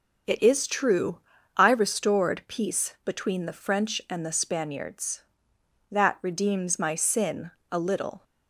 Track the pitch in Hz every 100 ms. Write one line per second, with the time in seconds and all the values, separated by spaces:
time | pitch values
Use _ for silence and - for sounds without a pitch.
0 | _ _ - - 220 277 - - 262 180
1 | - 175 _ _ _ - 196 226 202 -
2 | 214 202 175 175 - - 196 - - -
3 | - - 226 185 170 - - 196 214 -
4 | - 180 160 - - 170 156 139 78 -
5 | - - _ _ _ _ _ _ _ 202
6 | 196 - 185 170 202 196 180 - 156 160
7 | - 240 190 - 170 _ _ 175 175 196
8 | - - _ _